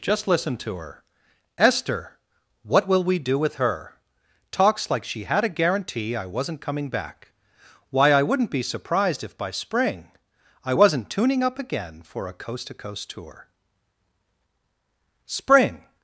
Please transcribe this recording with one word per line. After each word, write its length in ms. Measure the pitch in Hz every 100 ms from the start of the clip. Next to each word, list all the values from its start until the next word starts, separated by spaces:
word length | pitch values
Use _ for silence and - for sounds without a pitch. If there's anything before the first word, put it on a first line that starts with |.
Just 260 | - 208 -
listen 300 | 170 156 120
to 200 | 113 90
her, 260 | 78 - _ _ _ _ _ -
Esther! 580 | 220 254 - 101 82 _ _ _ _ _
What 240 | 104 151 185
will 160 | 185
we 160 | 180 180
do 180 | 127 139
with 180 | 151
her? 440 | - 123 82 - _ _ _ _ _ _
Talks 380 | - 196 214 -
like 140 | 127
she 220 | - 113
had 180 | 95 165
a 60 | 220
guarantee 680 | 160 165 202 190 117 107
I 100 | 117
wasn't 340 | 95 101 139 165
coming 300 | - 147 143
back. 440 | 113 78 - - _ _ _ - - _
Why, 200 | 131 143
I 120 | 143
wouldn't 260 | 147 214 240
be 140 | 139
surprised 600 | 117 104 - 180 196 147
if 140 | 104 -
by 140 | 98
spring 600 | - - 233 247 95 85 _ _ _ _ _
I 100 | 131
wasn't 380 | 131 196 147 101
tuning 340 | - 254 269
up 140 | 254 254
again 440 | 247 127 85 80
for 260 | - 120 95
a 60 |
coast 340 | 95 - 123 -
to 60 |
coast 360 | - 104 101 -
tour" 400 | - 80 - - _ _ _ _ _ _ _ _ _ _ _ _ _ _ _ _ _ -
"Spring! 600 | - - 269 151 82 - _